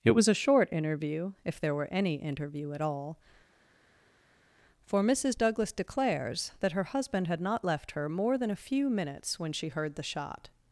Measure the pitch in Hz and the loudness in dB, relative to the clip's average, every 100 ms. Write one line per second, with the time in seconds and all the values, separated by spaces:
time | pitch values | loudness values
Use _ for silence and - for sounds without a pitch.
0 | 226 226 214 202 - 277 190 165 156 151 | 8 8 6 4 6 6 6 0 -2 -2
1 | 151 156 185 190 - - 156 143 147 185 | -2 -4 -6 -6 -8 -2 -2 -2 -2 0
2 | 196 147 151 139 143 147 147 147 156 143 | 0 -2 -4 -4 -6 -6 -8 -2 -2 -2
3 | 143 165 _ - _ _ _ _ _ _ | -8 -12 _ -20 _ _ _ _ _ _
4 | _ _ _ _ _ _ _ _ - 202 | _ _ _ _ _ _ _ _ -2 2
5 | 208 269 269 233 226 214 214 - 185 - | 4 2 2 2 2 2 -2 -4 -4 0
6 | 262 151 120 - - - 196 180 180 269 | 0 0 -2 -6 -8 -4 -2 -2 -2 -4
7 | 262 190 175 165 185 233 180 151 - 151 | -2 -2 -2 -2 -2 -2 0 -2 -4 -6
8 | 147 170 220 262 233 202 - 269 277 214 | -4 -2 0 0 0 -4 -2 0 2 0
9 | 151 139 - - 165 151 160 156 151 147 | -2 -6 -8 -6 -4 -4 -4 -4 -4 -4
10 | - 156 143 - - _ _ | -8 -6 -8 -10 -16 _ _